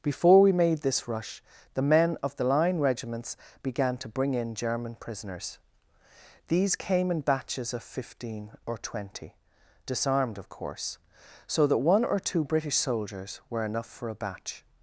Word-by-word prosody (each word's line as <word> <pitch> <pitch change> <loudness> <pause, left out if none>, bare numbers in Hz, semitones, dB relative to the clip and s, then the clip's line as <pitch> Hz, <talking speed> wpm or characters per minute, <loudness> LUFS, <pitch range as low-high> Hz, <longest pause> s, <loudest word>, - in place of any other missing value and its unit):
Before 175 +6 +8
we 195 0 +8
made 170 -3 +3
this 135 -4 0
rush 110 -1 -6 0.3
the 130 - 0
men 160 +4 +5
of 140 0 -3
the - - -2
Line 160 +7 +3
regiments 120 -4 -2 0.2
began 130 -1 -1
to 135 - -9
bring 130 +4 -1
in 115 -2 -2
German 115 +1 -3
prisoners. 105 -6 -8 0.9
These 185 +4 +3
came 180 -1 +1
in 165 -3 0
batches 135 -3 -1
of 120 - -5
fifteen 110 -4 -9
or 115 -1 -5
twenty, 105 -4 -9 0.5
disarmed, 130 -4 0
of 95 - -13
course, - - -7 0.5
so 150 -2 +4
that 145 - +3
one 195 - +5
or 200 - +1
two 170 -4 0
British 155 0 +1
soldiers 105 -5 -2
were 115 -2 -2
enough 115 +2 -4
for 120 - -8
a 110 - -6
batch. 100 -3 -7
130 Hz, 160 wpm, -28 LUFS, 115-155 Hz, 0.9 s, Before